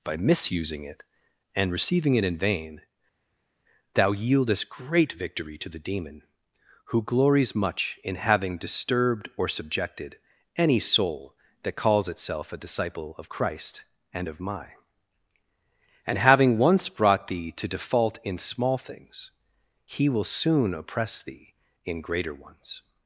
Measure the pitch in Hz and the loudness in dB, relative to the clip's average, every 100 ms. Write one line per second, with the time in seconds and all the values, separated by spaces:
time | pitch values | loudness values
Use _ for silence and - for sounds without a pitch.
0 | - 78 107 175 - 90 78 76 71 - | -6 -2 2 2 2 -2 -4 -8 -10 -16
1 | - _ _ _ _ 98 98 87 - 180 | -20 _ _ _ _ -2 0 0 0 2
2 | 151 123 95 82 98 90 80 78 _ _ | 2 2 2 0 -2 -2 -6 -16 _ _
3 | _ _ _ _ _ _ _ _ _ - | _ _ _ _ _ _ _ _ _ 2
4 | 98 101 117 135 120 98 - - 127 170 | 2 0 0 2 2 -2 -4 -12 -2 0
5 | 156 - 87 - 76 76 - 82 85 98 | 0 -2 -8 -8 -10 -10 -12 -10 -6 -6
6 | 78 76 _ _ _ _ _ _ - 117 | -6 -14 _ _ _ _ _ _ -2 -2
7 | 110 120 139 143 127 107 98 - - - | 0 2 4 4 2 0 -2 -2 -6 -6
8 | - 90 113 104 92 90 - - - 123 | -10 -6 2 2 2 -4 -2 -2 0 2
9 | 123 113 - - 90 - 78 - 87 - | 2 0 -6 -4 -4 -4 -4 -6 -6 -8
10 | 71 - _ _ _ - 170 117 - - | -12 -14 _ _ _ 0 2 4 4 2
11 | 92 73 69 _ _ _ 101 - 113 107 | 2 -4 -12 _ _ _ -8 0 4 4
12 | 92 85 - 80 - 82 90 - 87 85 | 2 -4 -4 -4 -6 -10 -6 -4 -4 -6
13 | 78 - 80 - 107 78 - - - _ | -10 -12 -14 -4 -4 -2 -8 -10 -18 _
14 | _ 87 85 78 92 98 67 - _ _ | _ -6 -6 -6 -8 -8 -10 -20 _ _
15 | _ _ _ _ _ _ _ _ _ _ | _ _ _ _ _ _ _ _ _ _
16 | - 107 123 135 131 113 135 190 - - | -6 2 6 8 8 6 6 6 2 4
17 | 107 98 - 90 82 - 90 90 - 123 | 4 4 0 -6 -6 -6 -6 -6 0 0
18 | 113 - 104 92 - - 127 131 - - | 0 -2 -8 -4 -4 -2 -2 -2 -6 -18
19 | - - - _ _ _ _ _ _ - | -14 -14 -14 _ _ _ _ _ _ 0
20 | 143 117 98 - 160 156 107 85 - - | 0 2 2 2 4 2 2 -2 -6 -4
21 | 110 - - - - _ _ _ - 82 | -2 -4 -6 -14 -20 _ _ _ -8 -6
22 | 80 85 82 71 69 - - - _ _ | -2 -2 -2 -8 -16 -16 -12 -12 _ _